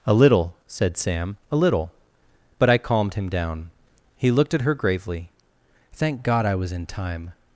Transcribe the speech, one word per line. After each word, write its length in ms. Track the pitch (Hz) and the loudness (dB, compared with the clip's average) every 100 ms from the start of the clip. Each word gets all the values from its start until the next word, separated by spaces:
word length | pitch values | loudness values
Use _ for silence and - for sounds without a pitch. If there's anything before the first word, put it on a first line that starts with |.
"A 80 | - | 2
little," 420 | 110 139 104 85 - _ | 6 6 6 2 -8 _
said 300 | - 95 - | -2 -2 0
Sam, 400 | - 85 87 101 _ | -4 -2 -4 -8 _
"a 40 | |
little. 380 | 147 175 98 82 _ _ _ _ _ _ _ | 0 2 2 -4 _ _ _ _ _ _ _
But 120 | 123 | 2
I 80 | 120 | 2
calmed 360 | - 113 101 | 2 0 0
him 160 | 104 95 | -4 -4
down." 420 | 90 82 80 85 _ _ _ _ _ | -4 -4 -6 -12 _ _ _ _ _
He 140 | 127 | 2
looked 220 | 120 147 | 2 0
at 80 | 160 | 0
her 120 | 131 | -2
gravely. 560 | 139 104 92 90 85 85 _ _ _ _ _ _ | 0 -2 -2 -6 -10 -10 _ _ _ _ _ _
"Thank 300 | - 156 127 | -4 -4 -2
God 220 | 127 117 | -2 0
I 100 | 107 | 0
was 160 | 95 90 | -2 -4
in 140 | 87 | -6
time!" 480 | 85 - 92 82 85 - _ | -8 -8 -8 -8 -12 -18 _